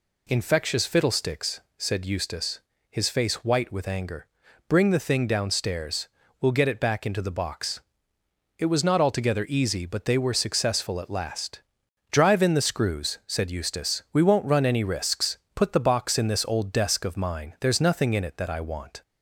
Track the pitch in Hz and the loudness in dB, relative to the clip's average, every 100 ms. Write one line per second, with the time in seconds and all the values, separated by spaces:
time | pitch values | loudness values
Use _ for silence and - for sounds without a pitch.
0 | _ _ - 123 - 156 - 131 - 170 | _ _ -2 -2 2 0 2 -2 2 2
1 | 151 - - 78 - - _ _ - 101 | 2 0 -4 -6 -6 -8 _ _ -4 -4
2 | 90 98 - 85 - - _ _ _ - | -2 -4 -4 -6 -6 -8 _ _ _ -4
3 | 104 - 113 - 113 127 120 95 98 95 | -2 0 -2 -2 0 0 0 -6 -4 -4
4 | 90 80 - _ _ _ _ 160 196 180 | -6 -10 -14 _ _ _ _ 4 4 2
5 | - 135 120 110 98 - 104 87 78 - | 2 0 2 0 0 -2 -4 -4 -6 -8
6 | - _ _ _ 131 127 139 110 120 107 | -10 _ _ _ 0 2 0 2 -2 0
7 | 110 104 95 90 85 - - - _ _ | -4 -4 -4 -4 -6 -6 -8 -10 _ _
8 | _ _ _ _ _ _ 165 160 175 180 | _ _ _ _ _ _ 0 2 2 4
9 | 143 127 120 104 107 139 123 107 87 107 | 2 2 0 0 0 0 0 -2 -4 -4
10 | - 131 127 117 107 - 120 110 - 90 | 0 0 2 -2 -2 -2 -2 -2 -4 -8
11 | 90 98 80 - - - _ _ _ _ | -4 -6 -6 -8 -10 -14 _ _ _ _
12 | _ 139 170 208 185 156 - - 104 76 | _ 4 6 6 4 4 0 0 0 0
13 | 73 - - - 92 87 - - 73 - | -6 -8 -6 -4 -2 -4 -4 -4 -4 -6
14 | _ 147 175 208 139 147 131 120 101 82 | _ 4 6 4 4 2 4 2 0 -2
15 | - - - - _ - 202 165 127 123 | -4 -2 -4 -6 _ -2 0 2 2 0
16 | - - 110 104 - 113 101 113 101 - | 0 0 0 0 0 -2 0 0 0 0
17 | 95 101 92 82 78 - 131 120 165 165 | -2 -4 -4 -4 -10 -2 0 2 2 2
18 | 127 107 87 - 87 80 80 78 69 - | 2 0 -2 -4 -4 -4 -4 -8 -10 -18
19 | _ _ | _ _